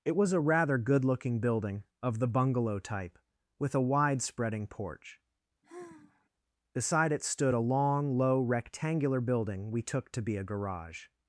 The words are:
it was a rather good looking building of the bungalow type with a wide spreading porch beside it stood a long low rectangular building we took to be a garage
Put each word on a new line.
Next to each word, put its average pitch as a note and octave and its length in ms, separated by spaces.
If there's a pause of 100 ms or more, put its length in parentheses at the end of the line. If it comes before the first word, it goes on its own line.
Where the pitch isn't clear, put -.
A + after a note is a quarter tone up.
it E3 120
was F#3+ 180
a F3+ 60
rather D#3 400
good C3 260
looking B2 340
building G#2 440 (180)
of A#2+ 160
the B2 100
bungalow A#2+ 520
type F#2+ 400 (400)
with C#3+ 160
a C3+ 60
wide C#3 420
spreading A2 420
porch - 560 (1500)
beside D#3+ 380
it D3 120
stood C3+ 300
a A#2+ 80
long C#3 560
low C3 240
rectangular C3+ 800
building A2 520
we A#2 100
took - 300
to B2 100
be G#2 160
a G2 60
garage F#2 680 (180)